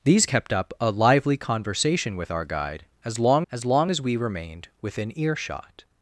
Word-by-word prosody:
These 180 +10 +7
kept - - +1
up 95 - -2
a 115 -1 +1
lively 130 +7 +5
conversation 115 - -1
with 85 -2 -7
our 85 0 -4
guide - - -6 0.2
as 115 0 -6
long 135 +8 +4
as 125 0 -8
long 145 +8 +3
as 175 -6 0
we 125 -2 -1
remained 85 -7 -7
within 110 +3 -7
earshot. 155 -1 -5
120 Hz, 180 wpm, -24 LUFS, 105-145 Hz, 0.2 s, These